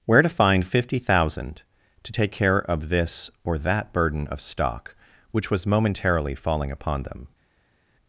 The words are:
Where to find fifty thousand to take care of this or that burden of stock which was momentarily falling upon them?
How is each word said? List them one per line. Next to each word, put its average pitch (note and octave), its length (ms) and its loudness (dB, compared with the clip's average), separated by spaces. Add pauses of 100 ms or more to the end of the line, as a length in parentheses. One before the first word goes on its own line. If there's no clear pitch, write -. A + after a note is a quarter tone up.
Where A#2 180 6
to E3 60 2
find G2 360 4
fifty B2 320 -2
thousand D#2+ 640 0 (400)
to - 120 -14
take G#2 200 0
care G2 280 2
of D#2+ 280 -2
this E2+ 420 -2 (140)
or E2 140 -2
that F#2 340 -2
burden D#2 360 -2
of D2 120 -8
stock - 560 -6 (360)
which G#2+ 200 -2
was G2 160 -2
momentarily F#2+ 680 0
falling D2 360 -2
upon C#2 320 -4
them? B1+ 260 -14 (800)